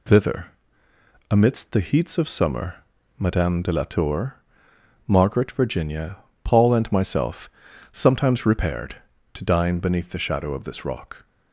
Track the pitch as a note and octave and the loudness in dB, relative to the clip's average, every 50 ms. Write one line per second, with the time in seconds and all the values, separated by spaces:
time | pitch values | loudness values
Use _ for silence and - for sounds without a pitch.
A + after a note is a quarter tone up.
0 | _ - G#2 G#2 - - - G2 E2+ - _ _ _ _ _ _ _ _ _ _ | _ 6 4 6 6 2 -6 -6 -12 -16 _ _ _ _ _ _ _ _ _ _
1 | _ _ _ _ _ _ G#2+ G2+ G#2 B2+ C3+ - - _ - A2 F#2 - - D#3 | _ _ _ _ _ _ 4 4 4 4 2 0 -6 _ -2 -2 0 2 0 0
2 | E3+ - - - D#3 - - - F#2 D#2 C2 A#1 - F2 - - _ _ _ _ | 0 0 -4 -4 -4 -4 -2 -2 -2 -2 -2 -4 -8 -8 -10 -14 _ _ _ _
3 | _ _ _ _ G2+ F2+ - F#2 F2 F2 F2+ E2+ F2 - E2 D#2 C#2+ - - - | _ _ _ _ -4 0 0 2 0 2 0 -2 -2 -2 -2 -2 -4 -2 -2 -2
4 | D#2+ D2 D2 D#2+ A2+ C3+ - _ _ _ _ _ _ _ _ _ _ _ _ _ | -2 0 -2 -4 -4 -6 -8 _ _ _ _ _ _ _ _ _ _ _ _ _
5 | _ - G2+ F#2 F#2 G#2 - B2 C3 - - - C3 A2+ - F#2 D#2+ D2+ D2+ D#2+ | _ 2 4 4 4 4 2 -2 -4 -2 -2 -2 -2 -2 -2 -4 -4 -4 -6 -6
6 | D#2+ D#2+ G2 - _ _ _ _ _ - A#2+ A2+ A#2+ A#2+ A#2+ A#2 A2 - G#2+ F#2+ | -8 -8 -12 -16 _ _ _ _ _ 2 4 4 6 4 4 2 0 0 0 0
7 | F#2+ - - D#2 B1+ A1+ - - - - _ _ - - - - - _ _ - | 0 0 -2 -2 -2 -2 -6 -12 -18 -20 _ _ -20 -20 -20 -20 -20 _ _ 4
8 | - - C3+ - - C3 B2 - - A2 A2 - - E2 B1+ A#1 A#1+ - - - | 4 4 4 4 2 0 0 2 2 2 2 2 0 -4 -4 -6 -10 -12 -16 -20
9 | _ _ _ _ _ _ _ - F#2 - F2 E2+ F2 F2 F2+ F2 F2 F2+ F2+ F2 | _ _ _ _ _ _ _ -8 -2 0 2 2 2 0 0 0 0 0 0 -2
10 | E2+ - - F2 - - D2+ C#2+ C#2+ D2 C#2 C2+ B1 C#2+ - - - C#2+ B1+ B1 | -2 -6 -8 -8 -4 -4 -4 -4 -4 -6 -8 -8 -8 -10 -12 -8 -8 -8 -8 -8
11 | - _ - - _ _ _ _ _ _ | -12 _ -20 -20 _ _ _ _ _ _